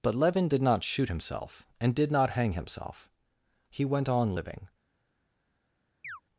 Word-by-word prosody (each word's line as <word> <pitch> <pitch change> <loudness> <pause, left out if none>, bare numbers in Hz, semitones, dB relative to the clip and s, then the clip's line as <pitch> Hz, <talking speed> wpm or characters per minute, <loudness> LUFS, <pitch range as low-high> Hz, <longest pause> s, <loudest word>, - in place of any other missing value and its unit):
But 105 - +1
Levin 175 +6 +3
did 140 -4 +2
not 120 -5 +3
shoot 135 -1 0
himself, 80 -3 -5
and 120 +2 +2
did 150 +2 +2
not 135 -5 +3
hang 115 -3 0
himself; 85 -1 -7 0.6
he 140 - -2
went 140 -1 0
on 120 -6 +1
living. 85 -2 -9
130 Hz, 140 wpm, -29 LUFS, 115-140 Hz, 0.6 s, Levin